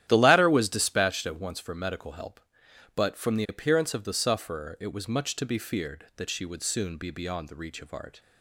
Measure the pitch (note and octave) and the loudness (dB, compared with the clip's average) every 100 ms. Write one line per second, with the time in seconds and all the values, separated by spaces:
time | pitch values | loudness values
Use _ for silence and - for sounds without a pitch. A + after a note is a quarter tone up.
0 | - A2+ B2+ E3+ F3 C#3+ G#2+ G#2+ - G#2 | 6 8 10 10 8 6 4 0 0 2
1 | F#2+ - F2 D#2+ F#2 F2+ - E2+ F#2 F2 | 2 0 -6 -6 -8 -10 -10 -6 -6 -6
2 | - D2+ - _ _ _ _ - - - | -10 -12 -12 _ _ _ _ -20 -8 0
3 | G2 - A#2+ A2 G#2+ - D3 D#3+ D#3 A#2+ | 0 0 0 0 -2 -4 2 2 2 -4
4 | G#2 F#2 B2 A2 - D#2+ D2+ - G#2 G2 | -4 -2 0 0 -2 -10 -10 -8 -8 -6
5 | G2 B2 C#3 - B2+ A#2 - G#2+ D#2 D#2+ | -4 -4 -2 -6 -2 -4 -2 -4 -4 -10
6 | - - F#2 - F2 E2+ - B2 F#2+ D#2+ | -18 -10 -8 -6 -8 -6 -4 -2 -4 -6
7 | F2+ E2 F2 F2 D2+ D2 E2 - - - | -8 -6 -6 -6 -8 -12 -12 -12 -12 -12
8 | - - _ _ | -12 -18 _ _